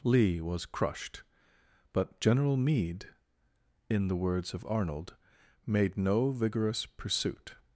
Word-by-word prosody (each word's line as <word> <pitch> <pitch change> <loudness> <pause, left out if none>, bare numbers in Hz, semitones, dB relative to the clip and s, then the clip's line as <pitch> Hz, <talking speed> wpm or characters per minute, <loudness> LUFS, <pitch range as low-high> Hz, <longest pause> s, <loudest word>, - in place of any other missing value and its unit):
Lee 110 -9 +5
was 85 +1 -4
crushed, - - -4 0.7
but - - -1
General 135 +5 +4
Meade, 120 - 0 0.8
in 100 -3 +1
the 95 - 0
words 90 0 -1
of 90 - -9
Arnold, 90 -7 -3 0.5
"made 100 -3 +2
no 105 +7 +2
vigorous 110 -2 0
pursuit. - - -3
105 Hz, 115 wpm, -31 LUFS, 90-115 Hz, 0.8 s, Lee